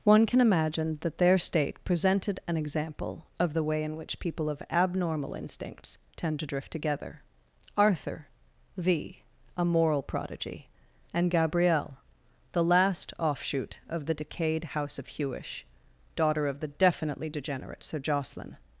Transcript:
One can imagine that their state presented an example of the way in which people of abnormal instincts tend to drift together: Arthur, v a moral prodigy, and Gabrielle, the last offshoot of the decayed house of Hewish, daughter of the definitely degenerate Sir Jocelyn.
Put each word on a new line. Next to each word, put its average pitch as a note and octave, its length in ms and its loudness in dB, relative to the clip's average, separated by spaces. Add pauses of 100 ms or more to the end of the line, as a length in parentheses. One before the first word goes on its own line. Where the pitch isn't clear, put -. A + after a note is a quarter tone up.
One G#3+ 220 8
can B3 160 4
imagine D#3+ 600 2
that - 180 -2
their F3+ 180 6
state - 480 0
presented F#3+ 640 2
an E3 100 0
example D3+ 720 -4 (120)
of E3+ 140 0
the D#3+ 100 0
way D#3 200 0
in D#3 120 -4
which - 240 -10
people D#3 300 -2
of D3 120 -4 (100)
abnormal F3 640 0
instincts - 640 -8 (160)
tend D#3 240 -4
to D3+ 80 -6
drift C#3 240 -6
together: D3 500 -4 (560)
Arthur, G3+ 500 0 (500)
v F3 440 -2 (340)
a F3 80 0
moral E3 380 4
prodigy, - 680 -8 (440)
and F3 160 2
Gabrielle, E3 680 2 (560)
the E3+ 100 2
last F3+ 560 2
offshoot C#3+ 680 -4
of D3+ 200 -6
the D#3+ 80 0
decayed D#3+ 480 -4 (100)
house D3 240 -4
of C#3 100 -8
Hewish, - 580 -6 (500)
daughter D3+ 320 0
of C#3+ 140 -4
the D#3 60 -6
definitely D#3+ 600 2
degenerate C#3+ 540 -8
Sir - 160 -4
Jocelyn. - 580 -4 (240)